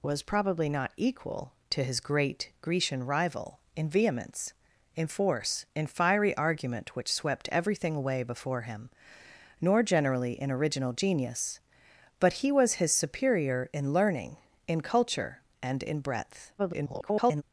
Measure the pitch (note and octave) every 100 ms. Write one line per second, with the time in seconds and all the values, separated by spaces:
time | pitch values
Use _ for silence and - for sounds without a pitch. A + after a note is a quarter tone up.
0 | C#3 D3 - G#3 G3 E3+ D3+ D3 C3 -
1 | A#3+ - - - - _ _ - C3 B2
2 | - D3 C#3 - - _ - F3 - C3+
3 | B2 C#3+ F3 - - - _ - D#3 F3+
4 | A3 B2 - - - _ _ _ _ -
5 | D#3+ - G3 B2+ - - - D#3 D#3 -
6 | F3 G3+ G#3 - D#3 D#3 B2+ A#2 - -
7 | - - D3+ C3+ - E3 F3 G3 E3+ D#3
8 | C3+ C3 B2 B2 C3+ B2+ A2+ G#2+ A#2 _
9 | - - - - - - E3+ G#3+ A3 E3+
10 | C#3 B2+ B2 - C#3 C3 D3+ C#3 B2+ A#2+
11 | G3 E3 A#2+ A#2+ - - _ _ - -
12 | - _ F3+ - C#4 C#4+ B3 - D#3+ -
13 | D#3 - C4 G#3 C#3 B2+ B2+ D3+ C#3 D#3+
14 | G#3 D3 D#2 - _ _ - E3 - A#3+
15 | A#3+ - - - _ _ B2+ C3+ - D3+
16 | C#3 A#2 - - - - F#3+ E3 C#3+ -
17 | - G#3 A#3+ D3 -